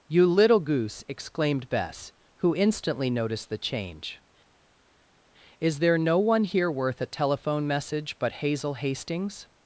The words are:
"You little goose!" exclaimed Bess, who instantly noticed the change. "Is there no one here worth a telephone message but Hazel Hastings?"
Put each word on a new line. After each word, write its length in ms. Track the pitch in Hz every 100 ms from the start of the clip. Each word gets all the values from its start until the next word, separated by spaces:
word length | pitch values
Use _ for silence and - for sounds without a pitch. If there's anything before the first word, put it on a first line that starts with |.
| _
"You 180 | 165
little 340 | 180 180 220 220
goose!" 440 | 147 143 110 - -
exclaimed 600 | 131 - - 151 139 127
Bess, 420 | 117 85 - - _ _ _
who 180 | 175
instantly 540 | 151 202 208 - 131 131
noticed 400 | 120 113 110 -
the 80 | 107
change. 640 | - 117 92 80 - - _ _ _ _ _ _ _ _ _ _ _ _ - _
"Is 200 | 160 143
there 180 | 170 165
no 220 | 160 170
one 240 | 214 226
here 280 | 208 190 180
worth 300 | 135 131 127
a 40 |
telephone 640 | 135 - 143 139 - 147 147
message 500 | 143 - 151 151 -
but 140 | 120
Hazel 420 | - 147 147 147
Hastings?" 760 | 127 139 131 - 170 196 - - _